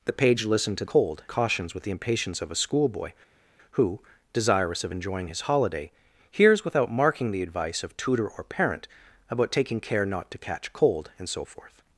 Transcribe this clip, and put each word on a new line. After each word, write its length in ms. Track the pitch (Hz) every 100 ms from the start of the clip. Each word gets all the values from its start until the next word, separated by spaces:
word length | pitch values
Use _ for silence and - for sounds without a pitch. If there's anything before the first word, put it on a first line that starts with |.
The 80 | -
page 320 | - 127 120
listened 320 | 110 107 - 98
to 60 | 101
cold 380 | 151 95 78
cautions 500 | - - 113 - 85
with 100 | 92
the 60 | 104
impatience 500 | 92 - 117 - 87
of 100 | 82
a 60 | 85
schoolboy, 560 | - 143 143 95 82 - _ _ _ _ _
who, 280 | - 101 95 _ _ _
desirous 500 | 120 113 95 87 85
of 80 | 90
enjoying 360 | 92 92 95 90
his 140 | 80
holiday, 500 | - 143 107 80 73 _ _ _ _
hears 340 | - 208 214
without 280 | 170 151 117
marking 400 | 117 147 - 120
the 100 | 95
advice 420 | 90 87 80 -
of 120 | 92 -
tutor 300 | - 123 104
or 160 | -
parent, 440 | - - 160 82 - - - _ _
about 220 | 120 113
taking 280 | - 131 113
care 260 | - 107 98
not 240 | 95 -
to 60 | -
catch 360 | - 82 -
cold, 380 | - 147 80 - -
and 100 | 90
so 160 | - 73
forth. 380 | - - _ _